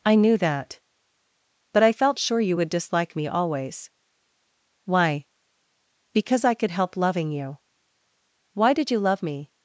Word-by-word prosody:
"I 215 0 +5
knew 220 +1 +6
that; 150 -8 -3 0.9
but 210 - +5
I 225 - +8
felt 270 +5 +1
sure 230 -2 0
you 185 -6 0
would 170 -2 -1
dislike 170 0 -2
me 150 -1 -3
always." 150 -6 -4 1.0
"Why?" 165 -6 +1 0.9
"Because 240 +4 +1
I 245 -2 +5
could 220 -4 -3
help 185 +1 -3
loving 180 -4 -1
you." 140 -1 -8 1.0
"Why 225 +6 +4
did 300 -4 -2
you 235 - +1
love 195 -1 0
me?" 145 -4 -7
185 Hz, 150 wpm, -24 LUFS, 160-220 Hz, 1.0 s, I